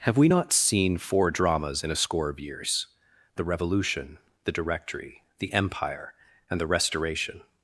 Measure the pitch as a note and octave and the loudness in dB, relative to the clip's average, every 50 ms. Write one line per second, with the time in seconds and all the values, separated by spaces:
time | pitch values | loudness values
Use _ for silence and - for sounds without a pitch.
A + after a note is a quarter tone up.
0 | - B2+ G#2+ C3+ D3 E3 F3+ F3+ - - - - - - - G2+ F#2+ F#2 F2+ F2 | 2 4 6 6 6 6 6 4 4 2 0 2 2 4 4 4 4 4 2 0
1 | - - G2 G2 F#2+ F2 D#2+ - F#2 F2 E2 D#2 D2+ D2 C#2 - - D#2+ D#2+ - | -2 0 2 4 4 2 2 2 2 2 2 2 0 -2 -4 -4 -2 -2 -2 -2
2 | - - - E2 D#2 D2 C#2+ C#2+ D2 C#2+ C2+ - - - - - - _ _ _ | -2 -2 -2 -2 -2 -2 -6 -8 -10 -12 -12 -10 -6 -4 -4 -4 -6 _ _ _
3 | _ _ _ _ _ _ _ - E2+ E2+ F2 E2+ F2+ E2+ F#2+ G2+ F#2+ - - D2 | _ _ _ _ _ _ _ -6 -2 -2 -2 -2 0 0 2 0 0 0 -4 -6
4 | C2+ C#2+ D#2 - _ _ _ _ _ - E2 F2 E2 E2 E2 D#2+ _ - - C#2+ | -8 -10 -16 -20 _ _ _ _ _ -4 -4 -2 -2 -2 -2 -4 _ -10 -12 -12
5 | - - - - _ _ _ _ G2 F#2 - G2+ G2 F#2 - - D2+ D2 C#2 C2+ | -12 -14 -18 -20 _ _ _ _ -6 -2 0 0 0 0 -2 -4 -6 -6 -6 -8
6 | - - - _ _ _ _ _ _ _ G2 F2 E2+ D#2 F2 E2+ - - - D#2+ | -12 -16 -18 _ _ _ _ _ _ _ -4 -2 0 2 2 2 2 0 -2 -2
7 | D#2+ D#2+ D#2 - - - - - - _ _ _ | -4 -2 -4 -4 -6 -8 -10 -16 -20 _ _ _